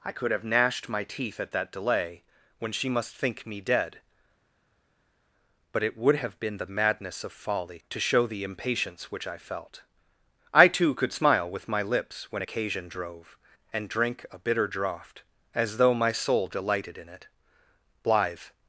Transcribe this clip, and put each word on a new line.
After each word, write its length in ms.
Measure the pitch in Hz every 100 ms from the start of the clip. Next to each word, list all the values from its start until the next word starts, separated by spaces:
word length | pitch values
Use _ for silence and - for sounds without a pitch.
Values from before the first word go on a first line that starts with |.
I 80 | -
could 200 | - 120
have 120 | 107
gnashed 460 | 110 117 123 - -
my 140 | 107
teeth 360 | 101 - 120 -
at 120 | 98
that 200 | 95 95
delay 520 | 98 107 110 85 87 _ _ _ _
when 120 | 113
she 180 | 107 131
must 260 | 120 113
think 300 | - 131 110
me 160 | - 101
dead, 360 | 98 123 85 - _ _ _ _ _ _ _ _ _ _ _ _ _ _ _ _ _
but 100 | 110
it 140 | 107 110
would 200 | 123 147
have 220 | 117 -
been 200 | 110 101
the 220 | 92 98
madness 440 | 107 107 95 -
of 80 | 101
folly 500 | - - 101 87 85 _
to 100 | 110
show 280 | - 123 120
the 160 | 104
impatience 680 | 95 92 127 120 95 87 -
which 160 | 98 92
I 100 | 85
felt. 460 | - 90 80 - _ _ _ _ _ _ _
I 140 | 147 180
too 280 | 180 170
could 180 | 127 -
smile 360 | - 151 110 87
with 200 | 98 -
my 120 | 104
lips 500 | 101 120 - - -
when 120 | 101
occasion 480 | 110 117 107 95 87
drove, 500 | 90 87 85 82 - _ _ _
and 160 | 110 104
drink 360 | 110 120 120 -
a 80 | -
bitter 280 | 117 117 104
draught 560 | 98 98 87 - - _ _ _
as 240 | 117 113 110
though 180 | 127
my 160 | 117 113
soul 360 | 110 - 123 92
delighted 500 | 101 98 101 90 85
in 120 | 82
it. 180 | 92 - _ _ _ _ _ _ _
Blithe 380 | 113 107 92 87 - _